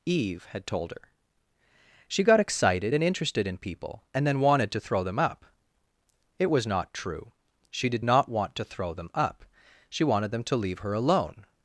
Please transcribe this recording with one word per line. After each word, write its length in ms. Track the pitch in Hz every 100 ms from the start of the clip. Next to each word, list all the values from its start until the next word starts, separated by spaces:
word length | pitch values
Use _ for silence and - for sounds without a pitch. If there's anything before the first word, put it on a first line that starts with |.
Eve 400 | - 175 104 85 -
had 140 | 101
told 260 | - 90 82
her. 180 | - - _ _ _ _ _ _ _ _ _ _
She 160 | -
got 160 | 196 220
excited 560 | 208 - 101 90 101
and 100 | 147
interested 440 | 170 185 156 - 98
in 120 | 95
people 440 | 101 82 - - _
and 120 | 131 143
then 140 | 139
wanted 300 | 139 143 107
to 100 | 107
throw 220 | - 101
them 160 | 92 104
up. 260 | 160 - - _ _ _ _ _ _ _ _ _
It 80 | 185
was 200 | 147 110
not 280 | 95 -
true. 380 | - 92 76 117 _ _ _ _
She 200 | - 127
did 160 | 117
not 260 | 117 127 -
want 260 | 110 95 -
to 80 |
throw 300 | 110 - 87
them 160 | 82 85
up. 320 | - 143 - - _ - - _
She 140 | -
wanted 280 | 156 104 104
them 120 | 117
to 120 | 117 127
leave 240 | 98 90
her 140 | 101
alone.... 520 | 104 127 180 78 - - _